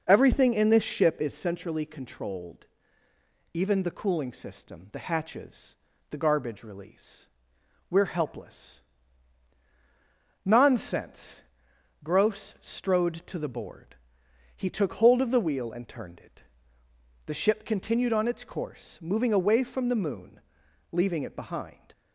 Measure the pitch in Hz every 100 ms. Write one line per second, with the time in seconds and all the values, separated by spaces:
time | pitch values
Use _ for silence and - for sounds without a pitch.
0 | - 208 269 - 254 214 214 220 - -
1 | 170 - 156 - 175 170 180 156 151 -
2 | 123 - 110 95 87 - - _ _ _
3 | _ _ _ _ _ 165 185 196 175 -
4 | 208 170 131 - 101 - - 82 98 127
5 | - 165 156 98 87 - - _ _ _
6 | _ 147 156 151 123 107 110 98 - -
7 | - - _ _ _ _ _ _ _ 185
8 | 196 175 160 - 87 - - - _ _
9 | _ _ _ _ _ _ _ _ _ _
10 | _ _ _ _ 185 226 277 254 - 151
11 | 87 - - - _ _ _ _ _ _
12 | 147 185 214 202 - - - - 196 180
13 | 175 165 - 170 147 120 98 - - -
14 | _ _ _ _ _ _ 185 - 196 -
15 | 226 247 247 240 175 139 117 110 120 120
16 | 90 87 - - - _ _ _ _ _
17 | _ _ - 147 - 208 - 202 - 233
18 | 247 220 226 240 - 160 101 - - -
19 | 165 214 240 202 180 233 247 - 247 240
20 | 170 101 85 - _ _ _ _ _ 175
21 | 196 165 135 - 117 165 87 - _ -
22 | _